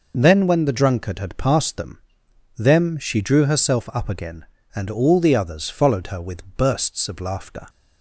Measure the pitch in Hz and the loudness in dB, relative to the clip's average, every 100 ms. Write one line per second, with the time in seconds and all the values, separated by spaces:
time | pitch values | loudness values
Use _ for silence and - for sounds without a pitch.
0 | _ 123 135 196 185 170 147 120 135 123 | _ 2 4 6 4 2 0 2 2 2
1 | - 87 98 - 131 151 - - 69 - | -4 -8 -8 -4 0 2 0 -8 -12 -12
2 | _ _ _ _ _ - 113 160 170 156 | _ _ _ _ _ -2 4 4 2 -4
3 | - 110 98 143 143 151 - 123 - 120 | -4 -4 2 2 4 0 0 -2 -2 -6
4 | - 92 85 82 - _ _ 107 95 107 | -6 -6 -8 -12 -18 _ _ -8 -8 0
5 | 135 180 165 123 85 78 - - 147 101 | 2 4 4 2 0 -8 -12 0 2 2
6 | 85 92 87 87 98 - 135 117 - - | -4 -10 -8 -12 -12 -2 0 0 -6 -8
7 | - 85 90 95 - - - _ _ _ | -10 -8 -8 -8 -10 -16 -18 _ _ _